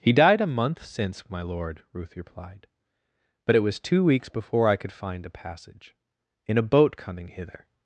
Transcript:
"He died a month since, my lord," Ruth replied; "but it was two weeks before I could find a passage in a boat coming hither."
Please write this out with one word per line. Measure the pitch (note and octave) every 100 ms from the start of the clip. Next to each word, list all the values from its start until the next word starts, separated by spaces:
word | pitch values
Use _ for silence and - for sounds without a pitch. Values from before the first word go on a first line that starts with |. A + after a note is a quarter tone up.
"He | -
died | B2 E3 G#3
a | G3+
month | A#2+ B2+ E3
since, | - - G2 F2+ -
my | F2+
lord," | F2 F2 E2 D#2 _
Ruth | F2+ E2 F#2
replied; | F2 - F2+ G2+ _ _ _ _ _ _ _ _
"but | -
it | A2+
was | G#2 -
two | - F3+
weeks | F3+ C3 -
before | - - A#2+ A2
I |
could | G2+ G2
find | - G2 F2+ F2
a |
passage | - F2+ E2+ - - - _ _ _ _ _ -
in | A2+
a |
boat | A2+ C#3+ D3+ -
coming | - F2+ E2+
hither." | - F2+ - _ _